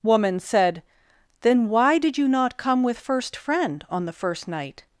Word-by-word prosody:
Woman 210 -4 +3
said, 180 -4 +1 0.6
'Then 235 -2 +4
why 250 +8 +5
did 320 -4 0
you 285 -1 +2
not 260 -1 +1
come 255 -1 +1
with 240 -2 -1
First 260 -2 -3
Friend 290 - -3
on 180 -1 -4
the 165 - -8
first 175 +1 -6
night? 150 -6 -9
225 Hz, 180 wpm, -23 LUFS, 180-260 Hz, 0.6 s, why